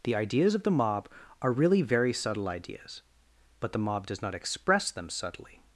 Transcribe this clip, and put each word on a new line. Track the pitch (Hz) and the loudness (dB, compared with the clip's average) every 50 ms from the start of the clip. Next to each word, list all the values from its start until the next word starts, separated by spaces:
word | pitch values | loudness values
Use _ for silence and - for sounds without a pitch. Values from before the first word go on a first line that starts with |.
| - | -2
The | 120 113 | 0 0
ideas | 104 110 104 120 127 170 208 208 | 0 -2 0 2 2 4 4 2
of | 208 - | 2 0
the | 214 | 2
mob | 180 139 117 107 104 101 - - - - - - - _ | 2 4 2 2 0 -2 -4 -10 -20 -20 -20 -20 -14 _
are | - 127 | -2 0
really | 120 127 156 175 196 196 | 2 4 4 4 6 4
very | 156 110 120 120 123 123 120 | 4 4 4 4 4 2 0
subtle | - - 113 107 104 98 95 | -2 -4 -4 -2 -2 -4 -4
ideas; | 90 90 - - - - - - - - _ _ _ _ _ _ _ _ _ _ _ _ | -6 -6 -10 -12 -14 -14 -16 -16 -18 -18 _ _ _ _ _ _ _ _ _ _ _ _
but | - 113 | -6 -4
the | - 113 | -2 0
mob | 107 107 104 101 98 | 0 0 0 -2 -2
does | - 101 - | -4 -6 -4
not | - 98 92 | -4 -6 -6
express | 87 - - - - - - 190 202 - - | -6 -6 -6 -8 -2 2 2 4 4 2 -2
them | - 92 87 85 | -8 -8 -10 -10
subtly. | - - - 90 - - - - - - - _ _ | -8 -8 -8 -8 -8 -10 -18 -20 -20 -20 -20 _ _